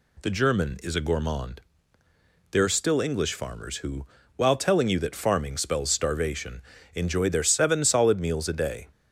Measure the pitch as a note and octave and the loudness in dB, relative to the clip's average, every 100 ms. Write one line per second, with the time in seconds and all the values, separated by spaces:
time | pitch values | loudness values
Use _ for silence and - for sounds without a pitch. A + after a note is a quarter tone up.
0 | _ - G#2 G2 C3+ A2+ D2+ B1+ F2 E2 | _ -8 -6 2 2 2 0 -4 -4 -4
1 | D#2 D#2+ D#2 D2 B1 B1 _ _ _ _ | 0 0 0 -4 -6 -12 _ _ _ _
2 | _ _ _ _ _ G2 G2 - D#3+ D3 | _ _ _ _ _ 2 2 2 2 2
3 | C#3 A#2 D#2 - C2 A#1 A1+ - C#2+ C#2 | 0 0 -2 -4 -10 -10 -12 -8 -8 -8
4 | C#2 - _ - B2+ C3+ - F#3+ A#2 F2+ | -10 -18 _ 0 2 2 2 4 4 0
5 | D#2+ - A2 F#2+ C#2+ C2+ - D#2 C#2 - | -2 -2 0 0 0 -6 -2 -2 -2 0
6 | D2+ D2+ D#2+ C#2+ - B1+ - - - - | 0 0 -2 -4 -10 -14 -18 -20 -10 -4
7 | F2 F2+ F#2+ E2 D2+ - D#3 D#3+ D3 B2 | -2 0 2 2 0 2 2 2 2 4
8 | A#2 G2+ E2+ D#2 D#2 D#2+ D2+ A#1 - _ | 4 4 0 -2 -4 -2 -4 -4 -14 _
9 | _ | _